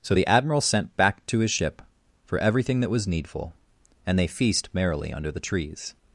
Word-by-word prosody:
So 100 - 0
the 95 -1 +4
Admiral 145 +5 +4
sent 105 -5 +1
back 100 +2 +3
to 115 - 0
his 110 -1 +1
ship - - -1 0.4
for - - -3
everything 125 +4 +2
that 120 - 0
was 110 -3 -1
needful, 85 -1 -5 0.5
and 90 0 +1
they 90 -2 +3
feast 100 +4 0
merrily 90 -7 -2
under 75 0 -6
the - - -8
trees. - - -6
100 Hz, 195 wpm, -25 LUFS, 90-120 Hz, 0.5 s, the